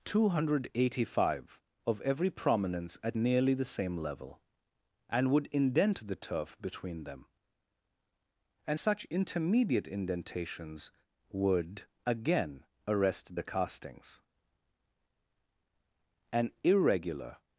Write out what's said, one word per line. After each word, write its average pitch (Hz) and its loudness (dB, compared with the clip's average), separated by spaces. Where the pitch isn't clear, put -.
Two 214 4
hundred 151 2
eighty 123 2
five 73 -4
of 107 0
every 143 0
prominence 92 0
at 113 -2
nearly 123 4
the 131 0
same 90 -2
level, 69 -8
and 127 2
would 143 2
indent 143 2
the 98 -2
turf - -4
between 87 -6
them; 69 -12
and 156 -2
such 208 0
intermediate 180 0
indentations 87 -6
would 95 0
again 113 -2
arrest 95 0
the 87 -4
castings. - -6
An 120 0
irregular 92 2